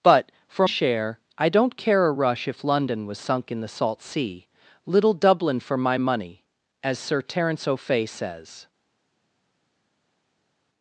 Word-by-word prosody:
But, -, -, +7 dB, 0.2 s
for 190 Hz, -1 st, +2 dB
share, 115 Hz, -10 st, +1 dB, 0.2 s
I 155 Hz, +2 st, +3 dB
don't 225 Hz, +6 st, +4 dB
care 195 Hz, -3 st, +3 dB
a 155 Hz, -, +2 dB
rush 125 Hz, -3 st, 0 dB
if 135 Hz, -1 st, -6 dB
London 135 Hz, -7 st, 0 dB
was 105 Hz, 0 st, -9 dB
sunk 125 Hz, -2 st, -3 dB
in 120 Hz, -, -5 dB
the 110 Hz, -, -7 dB
salt 110 Hz, +1 st, -3 dB
sea. 105 Hz, -, -6 dB, 0.4 s
Little 205 Hz, +5 st, +4 dB
Dublin 170 Hz, -7 st, +3 dB
for 135 Hz, +3 st, -3 dB
my 130 Hz, 0 st, +1 dB
money, 125 Hz, -9 st, -2 dB, 0.4 s
as 135 Hz, -2 st, -2 dB
Sir 140 Hz, +3 st, -2 dB
Terence 165 Hz, 0 st, -2 dB
O'Fay 130 Hz, -5 st, 0 dB
says.' 85 Hz, -6 st, -10 dB
130 Hz, 145 wpm, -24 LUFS, 115-165 Hz, 0.4 s, But